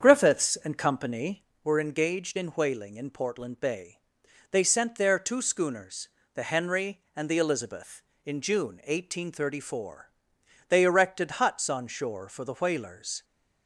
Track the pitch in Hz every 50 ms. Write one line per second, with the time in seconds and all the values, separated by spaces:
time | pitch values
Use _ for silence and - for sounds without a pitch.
0 | - 262 285 277 196 156 135 - - - - - - 156 147 - - 151 135 127
1 | - 123 117 113 131 180 202 _ _ _ _ _ _ 151 151 151 151 151 135 156
2 | 156 165 180 196 180 - - 190 180 165 - - 156 139 131 110 101 101 104 110
3 | 131 139 - - 131 123 120 123 120 123 123 _ - 135 117 95 90 87 - _
4 | _ _ _ _ _ _ _ - _ _ - 190 185 - - 233 233 226 233 -
5 | 202 196 190 175 185 - 240 254 - - - - 170 147 123 107 95 95 - -
6 | - _ _ _ _ _ _ - 117 - 156 160 175 175 180 185 190 202 196 _
7 | _ _ _ 151 151 151 165 170 160 151 143 123 120 98 104 87 87 - - -
8 | _ _ _ _ _ 147 143 143 127 190 208 202 156 110 92 87 - 135 151 180
9 | 180 _ - 175 175 170 - - 147 143 143 143 - - 147 123 104 90 76 -
10 | - _ _ _ _ _ _ _ _ _ _ _ _ _ 175 185 180 180 175 190
11 | 185 185 - - 175 160 - - 254 - - - - - 143 127 123 113 - -
12 | 143 120 107 95 95 95 - - 127 120 131 - 180 180 175 139 110 92 90 -
13 | - - - - _ _ _ _ _ _ _ _ _